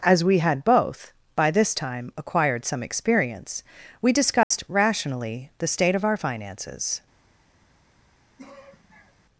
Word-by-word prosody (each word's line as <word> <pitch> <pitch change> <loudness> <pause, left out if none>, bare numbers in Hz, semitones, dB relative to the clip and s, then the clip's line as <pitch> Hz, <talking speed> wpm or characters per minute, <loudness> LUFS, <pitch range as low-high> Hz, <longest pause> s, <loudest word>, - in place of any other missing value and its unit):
As 180 -1 +6
we 190 +1 +4
had 155 -5 0
both, - - +2 0.2
by 155 -1 +3
this 215 +4 +3
time, 125 -1 -6
acquired 150 -7 0
some 145 -4 -3
experience, 155 - -1 0.4
we 250 +2 +4
discussed 250 -5 +3
rationally 140 - -1
the 165 - -3
state 180 +4 +2
of 205 - -4
our 215 0 +2
finances. 115 - -5
165 Hz, 115 wpm, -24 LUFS, 130-200 Hz, 0.4 s, As